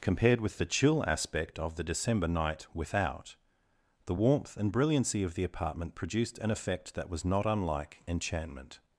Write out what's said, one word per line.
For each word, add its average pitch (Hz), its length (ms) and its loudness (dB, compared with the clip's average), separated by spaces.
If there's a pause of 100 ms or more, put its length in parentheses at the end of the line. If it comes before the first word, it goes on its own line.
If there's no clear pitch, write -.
Compared 113 400 4
with 104 160 -2
the - 80 0
chill 147 420 4
aspect 78 520 -2
of 80 160 -4
the 85 80 -4
December 87 440 0
night 80 460 0
without, 82 640 -2 (680)
the 92 100 -2
warmth 117 420 2
and 104 160 0
brilliancy 123 520 2
of 85 100 -2
the 92 100 -2
apartment 80 500 -4
produced 107 440 -2
an 110 120 -2
effect - 460 -4
that 78 140 -6
was 85 160 -4
not 98 200 2
unlike 85 600 -2
enchantment. 80 720 -6 (180)